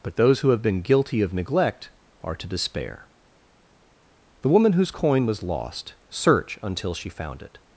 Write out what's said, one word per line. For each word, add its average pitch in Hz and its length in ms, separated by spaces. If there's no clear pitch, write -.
But 92 120
those 127 240
who 139 100
have 117 120
been 101 200
guilty 131 400
of 92 120
neglect, 117 580
are 82 120
to - 120
despair. - 600
The 135 80
woman 214 240
whose 180 180
coin 135 380
was 107 180
lost 69 520
search - 520
until 92 320
she - 160
found 73 320
it. - 180